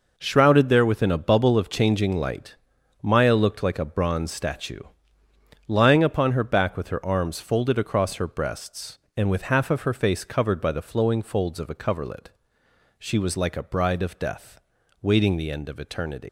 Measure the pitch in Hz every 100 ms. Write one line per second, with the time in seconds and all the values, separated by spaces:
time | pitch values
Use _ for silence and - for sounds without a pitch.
0 | _ _ - 139 143 143 131 123 117 110
1 | 101 85 76 110 123 117 95 - 110 104
2 | 98 92 67 55 - - _ _ _ _
3 | 104 113 123 113 107 - 95 - 78 95
4 | 87 82 82 - 76 - - 53 - _
5 | _ _ _ _ _ _ - 107 120 147
6 | 160 - 131 127 110 101 92 - - 85
7 | 92 95 85 85 - 113 123 120 107 104
8 | 95 - 85 - 71 60 - - - -
9 | _ - 101 95 - 131 131 147 135 123
10 | 107 90 - - 107 90 82 76 - 117
11 | 113 113 - 107 90 82 78 78 - 85
12 | 65 50 - _ _ _ _ _ _ _
13 | - 110 92 92 87 - 80 92 90 90
14 | 92 - 73 - - - _ _ _ _
15 | 98 107 104 85 78 73 73 65 73 -
16 | 82 65 -